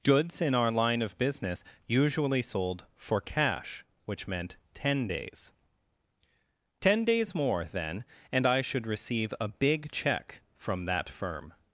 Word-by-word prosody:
Goods 145 Hz, +6 st, +4 dB
in 145 Hz, -6 st, +3 dB
our 120 Hz, -2 st, +4 dB
line 115 Hz, +1 st, +3 dB
of 100 Hz, -5 st, -5 dB
business 125 Hz, -9 st, -1 dB, 0.2 s
usually 140 Hz, +1 st, +3 dB
sold 90 Hz, -5 st, -4 dB
"for -, -, -1 dB
cash," -, -, -1 dB, 0.2 s
which -, -, -7 dB
meant 90 Hz, -1 st, -5 dB, 0.2 s
ten 140 Hz, -4 st, 0 dB
days. 95 Hz, -, -6 dB, 1.3 s
Ten 210 Hz, +4 st, +5 dB
days 230 Hz, -4 st, +3 dB
more, 135 Hz, -, 0 dB
then, 90 Hz, +5 st, -5 dB, 0.3 s
and 130 Hz, 0 st, +3 dB
I 130 Hz, +1 st, +5 dB
should 130 Hz, -3 st, -2 dB
receive 110 Hz, +1 st, -2 dB
a 110 Hz, -, -1 dB
big 150 Hz, +7 st, +1 dB
check -, -, -1 dB, 0.2 s
from 90 Hz, -1 st, -4 dB
that 90 Hz, 0 st, 0 dB
firm. -, -, -7 dB
120 Hz, 145 wpm, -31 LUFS, 100-140 Hz, 1.3 s, Ten